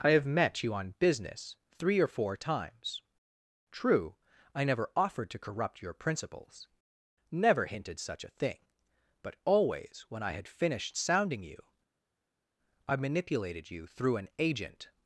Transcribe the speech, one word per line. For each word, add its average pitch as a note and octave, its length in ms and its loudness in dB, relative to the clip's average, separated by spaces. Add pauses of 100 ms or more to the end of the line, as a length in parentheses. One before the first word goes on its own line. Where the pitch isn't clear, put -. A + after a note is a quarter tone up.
I D3 80 6
have D3+ 140 6
met D3 380 2
you A2+ 100 0
on F#2+ 240 -6
business - 600 0 (200)
three F#3+ 220 2
or D#3+ 80 6
four G2+ 280 -2
times; - 680 -6 (680)
true, B2+ 460 2 (400)
I C#3 80 0
never B2+ 320 0
offered E3 340 0
to - 100 -10
corrupt G#2+ 440 -4
your F2 100 -8
principles - 760 -6 (640)
never E3 360 4
hinted G2 320 -10
such - 240 -8
a - 60 -12
thing; - 280 -4 (640)
but - 240 -10
always F3+ 640 2
when A2 140 -8
I G2 80 -4
had D#2+ 160 -10
finished - 500 -4
sounding E3+ 460 0
you, D2+ 140 -14 (1300)
I C#3 80 0
manipulated C3+ 760 -4
you E2 160 -10
through B2 300 0
an G2 200 -8
agent. D3 540 -4 (140)